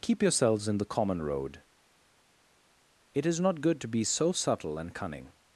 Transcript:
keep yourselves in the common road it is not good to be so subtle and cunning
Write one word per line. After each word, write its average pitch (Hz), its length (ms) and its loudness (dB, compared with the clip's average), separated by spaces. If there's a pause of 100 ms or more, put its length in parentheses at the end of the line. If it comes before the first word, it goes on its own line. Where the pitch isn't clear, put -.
keep - 220 2
yourselves 110 440 4
in 104 120 0
the 101 60 0
common 98 360 0
road 69 400 -4 (1500)
it 143 100 -2
is 165 140 0
not 185 220 2
good 156 200 2
to 120 80 -8
be 113 140 0
so 160 300 0
subtle 85 440 -2
and 82 160 -8
cunning 71 380 -8 (240)